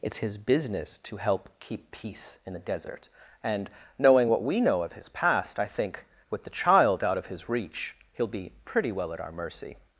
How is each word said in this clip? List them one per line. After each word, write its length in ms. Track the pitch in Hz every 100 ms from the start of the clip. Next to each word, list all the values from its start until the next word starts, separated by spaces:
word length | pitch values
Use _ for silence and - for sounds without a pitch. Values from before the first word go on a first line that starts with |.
It's 160 | - -
his 200 | 110 104
business 600 | 104 143 135 95 76 -
to 140 | - 101
help 300 | 107 95 - _
keep 320 | - 110 _
peace 480 | - 107 92 - - -
in 80 |
the 120 | 90
desert, 440 | 92 90 - - - _ - _
and 260 | 120 104 98 - - -
knowing 320 | 135 131 120
what 140 | 113
we 180 | 120 208
know 240 | 214 92
of 80 | 85
his 160 | - -
past, 500 | - 175 117 92 -
I 100 | 104
think 380 | - 101 - - _ _
with 140 | 104
the 60 | -
child 520 | - 175 190 120 92
out 160 | 104 92
of 100 | -
his 200 | 87 -
reach 480 | 120 90 - - - _
he'll 160 | - 113
be 240 | 107 92 - -
pretty 260 | 233 147
well 220 | 95 87
at 80 | 82
our 100 | 82
mercy." 460 | 82 82 - 73 - _